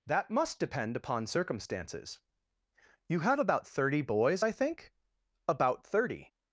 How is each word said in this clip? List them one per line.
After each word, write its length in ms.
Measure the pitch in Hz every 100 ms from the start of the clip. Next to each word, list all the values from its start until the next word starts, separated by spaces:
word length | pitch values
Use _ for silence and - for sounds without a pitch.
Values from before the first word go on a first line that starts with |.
| -
"That 240 | 165 -
must 260 | 233 320 -
depend 380 | 160 143 110 120
upon 300 | - 120 110
circumstances." 920 | 165 180 110 - 95 85 - - - _ _ _ _ _ _ _ _ _
"You 120 | 165
have 180 | 175 285
about 300 | 202 147 -
thirty 340 | - 139 147
boys, 420 | 135 107 123 185
I 120 | 220
think?" 400 | - 277 330 - _ _ _ _ _ -
"About 360 | 147 131 127
thirty." 460 | - 196 240 85 - _ _